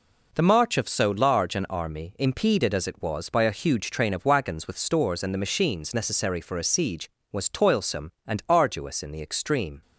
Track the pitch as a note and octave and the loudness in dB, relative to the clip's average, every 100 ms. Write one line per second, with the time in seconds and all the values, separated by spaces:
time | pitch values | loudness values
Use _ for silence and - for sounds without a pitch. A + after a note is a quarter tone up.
0 | _ _ _ - F3 A3 A#3+ - - - | _ _ _ 2 6 6 4 0 -2 0
1 | G#2+ G2 C3+ A#2+ F2+ G2+ F#2+ F2+ E2 D#2 | 2 4 4 4 0 -2 -4 -4 -4 -6
2 | E2 - C3 - A3 G#3 A2+ F#2+ F2 - | -10 -2 -2 2 2 2 2 0 -2 -4
3 | E2 D2+ - A#2 A2+ G2+ F3 A#2 - - | -4 -4 -2 2 2 2 0 0 -2 -2
4 | A2+ F#2 C3+ C#3 A2 D#2+ - - - E3 | 0 2 4 2 2 -6 -8 -8 0 2
5 | A#2 F2 F#2+ F#2+ G2 - F3+ F2 D2+ A#2 | 2 0 -2 -2 -2 0 0 0 -4 -4
6 | G#2+ A#2 G2 F2 - F2+ E2 - D3 E2 | -2 -2 -2 -4 -4 -4 -2 0 0 -4
7 | - _ _ G2+ - - G3+ B2 - D#2+ | -10 _ _ -6 -6 2 2 4 -2 -6
8 | D2+ _ - G#2+ - E3+ D3 - C#2+ - | -10 _ -6 -6 2 2 2 -2 -8 -8
9 | D2 D#2 D2+ - - D3 E2 C#2 _ | -8 -8 -6 -8 -2 -2 -2 -10 _